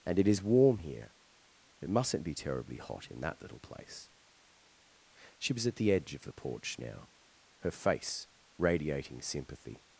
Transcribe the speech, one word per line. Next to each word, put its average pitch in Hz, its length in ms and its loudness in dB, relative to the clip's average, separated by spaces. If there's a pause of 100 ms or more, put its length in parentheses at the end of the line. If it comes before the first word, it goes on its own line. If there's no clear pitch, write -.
"And 87 120 2
it 98 100 6
is 104 140 4
warm 120 380 6
here; 60 360 -10 (680)
it - 100 -6
mustn't 104 360 2
be 80 100 -4
terribly 62 440 -6
hot - 320 -12
in 58 120 -12
that - 200 -6
little - 180 -16
place!" - 500 -16 (1300)
She - 160 -2
was 117 120 0
at 120 100 0
the 107 160 6
edge 90 220 2
of 69 100 -14
the - 100 -12
porch - 440 -8
now, 58 320 -12 (500)
her 87 120 0
face - 560 -2 (300)
radiating 76 640 0
sympathy. - 640 -10 (140)